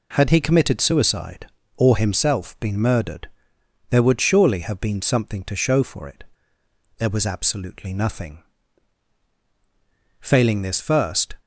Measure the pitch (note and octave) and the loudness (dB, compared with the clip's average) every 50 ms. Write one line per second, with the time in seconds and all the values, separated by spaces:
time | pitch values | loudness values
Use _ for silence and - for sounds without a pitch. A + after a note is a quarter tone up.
0 | _ _ - - C#3+ - D#3+ E3 - - E3 E3+ D3 - B2+ - - - E3+ D#3 | _ _ 0 2 4 4 4 2 4 4 4 4 4 2 0 0 0 0 0 2
1 | A#2 - - F#2 E2+ E2+ E2+ - - - _ _ _ _ _ - B2 C3 A#2 - | 0 0 -2 -6 -8 -12 -14 -16 -18 -20 _ _ _ _ _ 2 4 4 6 4
2 | A2 G#2 F#2+ - - D3+ C#3 G2+ F2+ - - _ - G#2+ G2+ G2+ A2 B2 B2+ A#2+ | 2 0 0 0 0 0 0 -2 -4 -10 -12 _ -6 -4 -2 0 0 2 2 0
3 | G#2 - D#2+ - - - - _ _ _ _ _ _ _ _ _ _ - B2 B2 | -2 -4 -8 -12 -14 -18 -20 _ _ _ _ _ _ _ _ _ _ 2 2 4
4 | A#2 B2+ B2+ - - - - G3+ G3 C#3+ G#2 F2+ E2 - G#2+ - - A2 G#2 G2 | 4 4 2 2 0 2 4 4 4 4 2 0 -4 -6 -6 -4 -2 -4 -4 -4
5 | - - B2+ A#2 G#2+ _ - G2 F#2 - G#2 - - - C3 C#3 B2+ - - F#2 | -4 -2 -2 -2 -2 _ -8 -10 -8 -8 -8 -6 -2 0 2 0 0 -2 -6 -14
6 | D#2 C#2 - _ - - _ _ _ _ _ _ _ _ _ _ _ _ _ - | -14 -14 -14 _ -20 -20 _ _ _ _ _ _ _ _ _ _ _ _ _ -4
7 | A2+ G#2+ F#2+ A2 G#2 G#2 F#2 - - - - G#2 F#2 F#2 - - - F#2+ F#2 G2 | -4 -2 -2 -2 -2 -4 -4 -4 -6 -6 -6 -6 -10 -12 -14 -12 -10 -8 -4 -2
8 | A2 G#2+ - - F2 D#2 D2+ D#2+ _ _ _ _ _ _ _ _ _ _ _ _ | -2 -2 -4 -6 -14 -14 -14 -20 _ _ _ _ _ _ _ _ _ _ _ _
9 | _ _ _ _ _ _ _ _ _ _ _ _ _ _ _ _ _ _ _ _ | _ _ _ _ _ _ _ _ _ _ _ _ _ _ _ _ _ _ _ _
10 | _ _ _ _ - - D3+ B2+ B2 A#2 G#2+ G2+ G2 F#2 F2+ - - - D#3 D3+ | _ _ _ _ -2 2 4 4 4 4 2 0 -2 -4 -6 -6 -2 0 0 0
11 | G#2+ D#2+ - - - _ - - _ | 0 0 -4 -4 -6 _ -10 -16 _